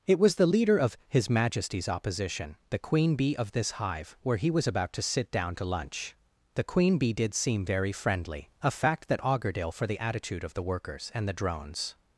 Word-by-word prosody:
It 190 -1 +6
was 210 -3 +7
the 180 -1 +6
leader 210 +3 +6
of 125 - +1
His 130 -8 +2
Majesty's 115 -5 +1
Opposition, 85 -4 -4
the - - -2
Queen 160 0 +3
bee 140 +2 +1
of 120 -6 -4
this 110 -1 0
hive 90 -7 -6
where 125 -3 +1
he 160 - +1
was 165 -3 +2
about - - -1
to - - -5
sit - - 0
down 90 0 -2
to 100 - -5
lunch. 90 -1 -5 0.4
The - - +1
Queen 185 0 +4
bee 125 -6 +2
did 110 -2 -1
seem 105 -7 +1
very 95 +1 0
friendly, 80 -7 -3
a - - +4
fact 160 0 0
that - - +1
augured 130 -7 0
ill 80 -2 -2
for 115 +7 -3
the 105 -2 -3
attitude 115 -5 -4
of 80 - -8
the 95 - -4
workers 90 0 -6
and 110 -4 -3
the 100 - -1
drones. 85 -5 -4
105 Hz, 215 wpm, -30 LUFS, 90-135 Hz, 0.4 s, was